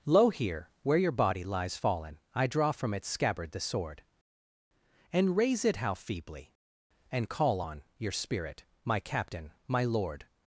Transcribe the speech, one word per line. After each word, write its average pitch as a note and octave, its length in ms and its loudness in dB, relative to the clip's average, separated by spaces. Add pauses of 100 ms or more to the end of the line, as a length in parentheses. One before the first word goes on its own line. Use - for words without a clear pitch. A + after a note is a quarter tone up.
Lo G3 240 8
here, F2 420 -4 (100)
where C#3+ 160 2
your F3+ 140 2
body G2 320 2
lies F#2 340 -4
fallen, D#2+ 400 -2 (160)
I C3 140 0
draw D3+ 240 2
from A#2+ 200 -4
its G2 160 -4
scabbard F2+ 440 -2
the - 80 -8
sword E2+ 420 -4 (1120)
And F#3 240 4
raise A#3+ 260 2
it A3+ 120 4
how G2+ 180 -2
feebly! D#2+ 640 -8 (560)
and A#2+ 180 -2
call A2+ 320 2
on D2+ 220 -8 (160)
Your B2 140 -4
spirit, - 520 -6 (220)
my A2 160 0
captain, F2+ 500 -6 (160)
my B2 160 0
lord. G2+ 400 -2 (240)